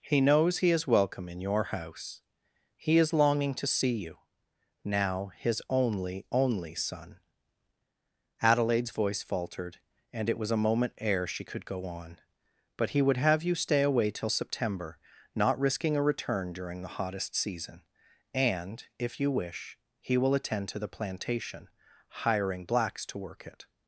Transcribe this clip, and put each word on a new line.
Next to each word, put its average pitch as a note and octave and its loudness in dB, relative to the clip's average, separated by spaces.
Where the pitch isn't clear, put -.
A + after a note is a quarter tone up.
He - 2
knows D3+ 6
he F3 4
is E3 0
welcome G2 4
in F2 -8
your G2+ 2
house; - -8
he D#3+ 2
is E3 4
longing C#3+ 4
to C3 -4
see B2+ 0
you, F2 -6
now G2 0
his A#2 0
only G2 0
only G#2+ 0
son" E2+ -8
Adelaide's A#2 4
voice G2+ -2
faltered, F2+ -6
and A2 -2
it A2+ 0
was G#2+ -2
a A2 2
moment A#2 2
ere G2 0
she - -8
could - -8
go F#2 -6
on E2+ -10
"but A2+ 0
he C#3+ 2
would C3+ 4
have D#3 4
you F3 0
stay C#3+ 2
away B2 2
till - -4
September, F#2 -4
not A2+ 4
risking C#3+ 0
a C#3+ 2
return G#2 0
during F2+ -6
the F2+ -8
hottest F#2 -6
season; F2 -6
and, G#2 -2
if A#2+ -4
you C#3 2
wish, - -4
he - 0
will C3 4
attend G#2+ -2
to G#2+ -8
the G2+ -4
plantation, F#2+ -6
hiring G2 2
blacks A#2 0
to - -10
work F2 -10
it." - -16